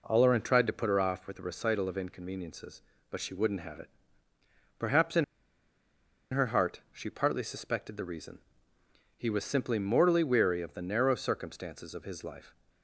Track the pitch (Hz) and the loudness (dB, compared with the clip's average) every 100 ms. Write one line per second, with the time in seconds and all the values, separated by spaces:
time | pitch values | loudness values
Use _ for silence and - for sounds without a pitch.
0 | - 110 127 120 - 123 117 - 110 98 | 4 4 6 4 4 4 4 0 0 2
1 | 95 92 - 95 92 - 113 104 92 92 | 2 -2 -8 -8 -8 -2 0 0 0 -2
2 | 92 - 90 95 85 - - - _ _ | -4 -6 -8 -6 -8 -10 -16 -16 _ _
3 | _ 95 - 92 107 95 85 76 - _ | _ -8 -8 -2 0 0 -6 -12 -16 _
4 | _ _ _ _ _ _ _ _ 113 139 | _ _ _ _ _ _ _ _ 2 2
5 | 165 175 147 _ _ _ _ _ _ _ | 4 0 0 _ _ _ _ _ _ _
6 | _ _ _ 131 123 113 90 - _ - | _ _ _ 0 2 2 2 -2 _ -12
7 | 110 - 147 131 113 - - 113 - 104 | -10 -2 0 0 -6 -10 -4 -4 -4 -8
8 | 90 82 - 87 _ _ _ _ _ _ | -6 -8 -10 -16 _ _ _ _ _ _
9 | _ _ 120 104 - 139 - 110 98 123 | _ _ -2 -2 0 -2 0 -2 2 4
10 | 175 170 151 123 98 87 85 - 90 107 | 6 4 4 4 4 2 -4 -6 -4 0
11 | 131 123 - 107 85 - 90 - 82 87 | 2 2 -2 -2 -6 -10 -12 -10 -12 -10
12 | 101 85 85 71 - _ _ _ | -10 -8 -10 -12 -18 _ _ _